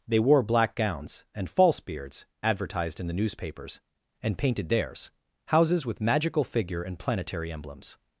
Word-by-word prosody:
They 115 -1 +4
wore 135 +4 +7
black 115 0 +3
gowns 90 - -2
and 95 -4 -5
false 185 -4 +6
beards, 70 0 -6 0.2
advertised 85 -2 -1
in 90 - -5
the 85 - -4
newspapers, 105 +3 -4 0.4
and 110 -3 -2
painted 120 - -1
theirs - - -1 0.4
houses 165 -1 +4
with 115 -1 -4
magical 150 +6 +2
figure 90 -9 -2
and 90 0 -7
planetary 90 -5 -3
emblems. 75 -3 -7
110 Hz, 155 wpm, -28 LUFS, 85-125 Hz, 0.4 s, wore